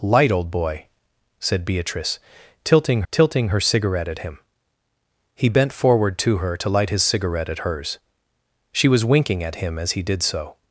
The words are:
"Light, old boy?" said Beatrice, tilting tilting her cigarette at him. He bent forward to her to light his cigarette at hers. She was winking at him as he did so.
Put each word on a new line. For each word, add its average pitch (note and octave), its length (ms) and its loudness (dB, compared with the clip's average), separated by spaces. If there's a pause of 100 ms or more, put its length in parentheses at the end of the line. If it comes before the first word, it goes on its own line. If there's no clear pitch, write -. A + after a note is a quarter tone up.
"Light, A#2+ 280 4
old F2+ 180 0
boy?" E2 380 -4 (520)
said F#2 240 -2
Beatrice, F2 540 -4 (460)
tilting C#3 480 2
tilting C#3 400 2
her G2+ 100 0
cigarette F#2+ 480 0
at D#2+ 120 -8
him. D#2+ 200 -12 (960)
He B2 140 2
bent C3+ 240 2
forward G#2+ 460 2
to A2+ 180 2
her F2 200 -4
to - 120 -4
light G2+ 200 2
his G2+ 140 0
cigarette E2+ 460 -2
at E2 100 -6
hers. D#2 400 -6 (720)
She - 180 2
was A#2+ 160 4
winking A#2 380 2
at D#2+ 140 -6
him E2 200 -4
as E2+ 160 -4
he G2 100 -4
did F#2 200 -2
so. - 340 -6 (140)